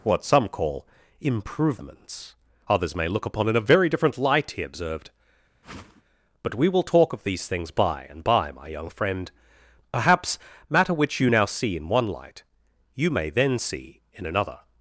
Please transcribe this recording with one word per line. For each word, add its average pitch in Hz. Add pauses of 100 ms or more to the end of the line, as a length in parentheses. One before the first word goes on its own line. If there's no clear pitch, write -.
"What -
some 135
call 73 (340)
improvements - (320)
others 90
may 82
look 98
upon 107
in 110
a 117
very 165
different 156
light," 135
he -
observed; 80 (1300)
"but 104
we 131
will 180
talk 170
of 117
these 95
things 85
by 78
and 76
by, 98
my 65
young 78
friend; 95 (600)
perhaps 160 (300)
matter 175
which 151
you 127
now 113
see 101
in 78
one 117
light, 67 (520)
you 160
may 82
then 123
see - (120)
in 92
another." 92 (220)